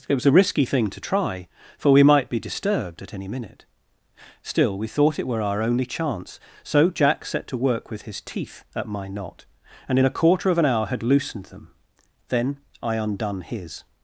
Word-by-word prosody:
"It 140 - +2
was 130 - -4
a 140 - +7
risky 165 -3 +5
thing 120 -4 0
to - - -12
try, 130 - -2 0.3
for 140 - +4
we 140 +1 +9
might 145 -3 +6
be 115 - -1
disturbed 110 - -3
at 95 +2 -13
any 95 -1 -8
minute. 115 0 -9 0.8
Still 95 - +1
we 110 +2 -4
thought 145 +6 +2
it - - -3
were 115 -3 -1
our 100 0 -1
only 120 +3 +1
chance, 130 - -5 0.2
so 150 +4 +4
Jack 150 -4 +2
set - - -4
to 130 - -4
work 120 -2 -1
with 105 - -8
his 105 -3 -8
teeth - - -8
at - - -4
my 100 -2 -6
knot 95 -2 -10 0.4
and 130 0 +2
in 130 - +5
a - - +4
quarter 180 +6 +3
of 175 - +1
an 165 - +5
hour 115 -5 +1
had 125 - -4
loosened 120 -5 0
them; - - -18 0.6
then 130 +3 -1 0.2
I 115 -1 -2
undone 105 -3 -3
his. 90 -2 -9
120 Hz, 205 wpm, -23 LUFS, 105-140 Hz, 0.8 s, we